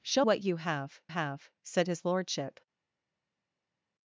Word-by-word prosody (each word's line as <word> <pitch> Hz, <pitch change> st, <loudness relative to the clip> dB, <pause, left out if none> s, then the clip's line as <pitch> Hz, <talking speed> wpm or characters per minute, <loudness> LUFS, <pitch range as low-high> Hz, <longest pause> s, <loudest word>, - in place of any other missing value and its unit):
"Show 275 Hz, 0 st, +4 dB
what 215 Hz, -8 st, +5 dB
you 185 Hz, -3 st, +1 dB
have 155 Hz, -4 st, -4 dB
have," 155 Hz, -4 st, -4 dB
said 180 Hz, -2 st, +2 dB
his 175 Hz, 0 st, -3 dB
lordship. 175 Hz, -6 st, -1 dB
170 Hz, 115 wpm, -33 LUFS, 150-185 Hz, -, what